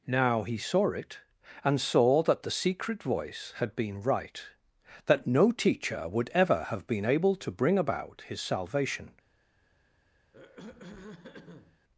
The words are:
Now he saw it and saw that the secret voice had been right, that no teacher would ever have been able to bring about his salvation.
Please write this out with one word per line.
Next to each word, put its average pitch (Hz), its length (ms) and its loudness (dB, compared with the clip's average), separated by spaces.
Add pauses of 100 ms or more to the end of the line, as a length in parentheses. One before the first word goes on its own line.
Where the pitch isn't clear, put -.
Now 123 360 2
he 113 140 -4
saw 180 340 2
it - 280 -8 (440)
and 143 160 2
saw 135 440 4
that 160 200 2
the 117 80 -6
secret 185 520 -2
voice 82 540 -4
had 117 180 -2
been 101 260 -4
right, 104 400 -2 (640)
that - 220 2
no 151 240 6
teacher 92 580 -2
would 117 240 -2
ever 175 360 4
have 101 180 -6
been 104 180 -2
able 165 300 2
to 147 160 -6
bring 139 260 2
about 78 520 -4
his 98 120 -8
salvation. 123 720 -4 (2750)